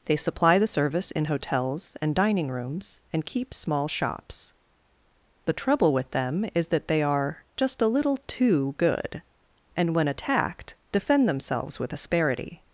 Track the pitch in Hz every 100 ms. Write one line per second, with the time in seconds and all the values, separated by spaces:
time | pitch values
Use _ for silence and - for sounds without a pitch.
0 | - 151 - - 165 185 214 - 143 160
1 | - 160 151 143 - 135 131 147 - -
2 | 156 151 208 202 143 127 123 160 - -
3 | _ 160 156 240 254 - - 143 147 -
4 | 123 - - - - _ _ _ _ _
5 | _ _ _ _ - 156 - 285 165 131
6 | 123 139 127 160 220 170 165 160 - 156
7 | 147 143 139 151 _ - 262 - 220 254
8 | 285 269 - - 247 156 135 139 170 -
9 | - - _ _ _ _ _ - 170 165
10 | 147 139 - 269 - - - - _ 202
11 | - 285 233 135 - 123 - - 123 151
12 | - 170 156 123 - 170 _